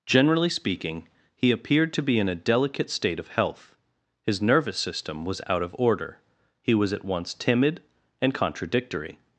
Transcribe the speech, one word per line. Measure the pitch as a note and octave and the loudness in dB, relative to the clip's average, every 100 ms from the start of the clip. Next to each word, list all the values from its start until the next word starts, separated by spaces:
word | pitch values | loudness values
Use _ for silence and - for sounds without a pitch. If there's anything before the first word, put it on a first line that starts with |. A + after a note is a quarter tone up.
Generally | - C3 D3 E3 E3+ | 4 4 6 4 0
speaking, | - - F2+ E2 D#2+ - _ _ | -2 -4 -4 -6 -8 -12 _ _
he | _ B2 | _ 2
appeared | A#2 - D3 D#3+ | 2 2 2 2
to | D#3+ | -2
be | C3+ A#2 | 0 2
in | G2 | 2
a | |
delicate | F2 - A#2 C#3 - - | 0 0 2 0 -4 -6
state | - F#2+ E2 | -2 -2 -2
of | - | -4
health. | - F2+ - - _ _ _ _ _ | 0 0 -2 -20 _ _ _ _ _
His | - G2 | -4 0
nervous | G#2 D3 C3+ - | 2 2 2 -6
system | - - - D#2 | -6 -8 -8 -6
was | E2+ F#2+ - | -6 -6 -4
out | F2+ | -2
of | F2 - | -2 0
order | A#2+ F#2+ D#2 - _ _ _ _ | 2 2 -4 -12 _ _ _ _
he | - | 0
was | A2 G2+ | 2 2
at | G2 | -2
once | G2 F2+ E2+ | -4 -4 -4
timid | - - A#2+ C#3 E3+ _ _ _ _ | -4 0 2 2 0 _ _ _ _
and | C3 | -2
contradictory. | C3 F2+ - E2+ B2 B2 E2 D#2+ - _ | 0 -2 -2 -2 -2 -2 -10 -10 -16 _